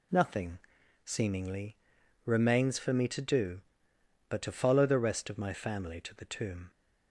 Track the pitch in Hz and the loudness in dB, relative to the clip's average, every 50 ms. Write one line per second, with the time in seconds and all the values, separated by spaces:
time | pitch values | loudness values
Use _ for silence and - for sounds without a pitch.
0 | _ _ 180 180 175 - - 104 90 85 87 - - _ _ _ _ _ _ _ | _ _ 4 4 4 4 0 -4 -4 -4 -10 -14 -18 _ _ _ _ _ _ _
1 | _ - - - 117 104 98 95 92 92 95 101 101 104 - _ _ _ _ _ | _ -8 -2 0 0 0 0 -2 -4 -4 -6 -6 -8 -10 -14 _ _ _ _ _
2 | _ _ _ _ _ - 113 110 117 120 120 123 131 135 127 - - - 131 127 | _ _ _ _ _ 0 2 4 4 6 4 4 4 2 0 -2 -2 0 2 2
3 | 123 120 - - 135 - 143 131 101 90 90 95 _ _ _ _ _ _ _ _ | 0 0 -2 -6 -2 0 2 2 2 0 -6 -10 _ _ _ _ _ _ _ _
4 | _ _ _ _ _ _ - 107 - - - - - 127 131 139 143 135 139 127 | _ _ _ _ _ _ -6 -6 -6 -8 -4 0 2 4 6 6 6 4 4 2
5 | 113 110 101 - - - 104 104 101 98 92 - - 113 107 98 92 82 82 85 | 2 0 -2 -2 -6 -8 -6 -6 -4 -6 -6 -6 -6 -4 -4 -4 -6 -6 -8 -10
6 | - - - - - _ - - 117 98 90 87 90 90 _ _ _ _ _ _ | -12 -14 -14 -14 -12 _ -8 -6 -6 -6 -6 -10 -14 -18 _ _ _ _ _ _
7 | _ _ | _ _